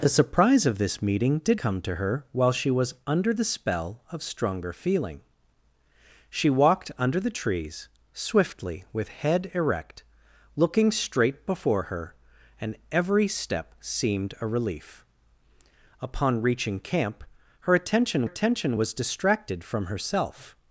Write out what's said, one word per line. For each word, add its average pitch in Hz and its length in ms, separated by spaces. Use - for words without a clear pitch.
The - 80
surprise 196 560
of 107 140
this 101 200
meeting 113 440
did 226 180
come 95 240
to 90 140
her 98 360
while 127 200
she 135 180
was 127 240
under 185 280
the 220 100
spell 90 560
of 160 120
stronger 92 500
feeling. 123 480
She - 180
walked 143 500
under 131 220
the 226 100
trees, 85 600
swiftly, - 800
with 110 160
head 180 420
erect, 135 520
looking 170 340
straight - 560
before 120 380
her, 85 300
and 110 160
every 196 360
step - 540
seemed 98 580
a 113 60
relief. 110 580
Upon 127 400
reaching 113 400
camp, 117 420
her 180 140
attention 180 520
attention 156 520
was 110 200
distracted 131 680
from 104 220
herself. 101 720